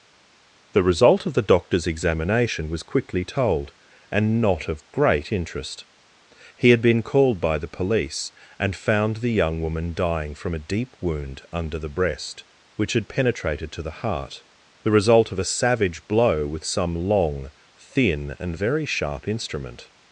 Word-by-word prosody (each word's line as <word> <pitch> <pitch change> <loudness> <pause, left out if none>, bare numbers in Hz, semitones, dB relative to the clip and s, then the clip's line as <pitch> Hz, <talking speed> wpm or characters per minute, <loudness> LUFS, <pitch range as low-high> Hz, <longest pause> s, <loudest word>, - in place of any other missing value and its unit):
The - - +4
result 90 -2 +6
of - - -3
the - - 0
doctor's - - +3
examination 85 +3 0
was 85 0 -5
quickly 90 0 -2
told, 70 - -1 0.4
and 110 +3 +2
not 95 -9 +1
of 80 -2 -7
great 75 +6 +2
interest. 90 -6 -5 0.7
He 125 - +5
had 120 -1 +8
been 115 -1 +5
called 130 -4 +3
by 80 -1 +1
the - - -8
police - - -2 0.3
and 95 -2 -1
found 110 +1 +1
the 120 0 -1
young 80 -5 +1
woman 80 +1 -4
dying 80 -5 -2
from 90 -3 -6
a 75 -2 -7
deep 115 +8 -4
wound 75 -6 -5
under 80 -1 -5
the 80 0 -7
breast, 70 - -3 0.3
which - - -1
had - - -1
penetrated - - -1
to - - -7
the - - -9
heart, - - -5 0.4
the 110 - +1
result 110 +1 +6
of 95 - -5
a 95 - 0
savage 110 -10 +1
blow 105 -9 +3
with 80 +1 -8
some 85 -1 -1
long, 80 -7 0 0.3
thin, 75 - -1
and 90 -2 -6
very 150 - -1
sharp 75 - -3
instrument. 80 - -6
90 Hz, 160 wpm, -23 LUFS, 80-110 Hz, 0.7 s, had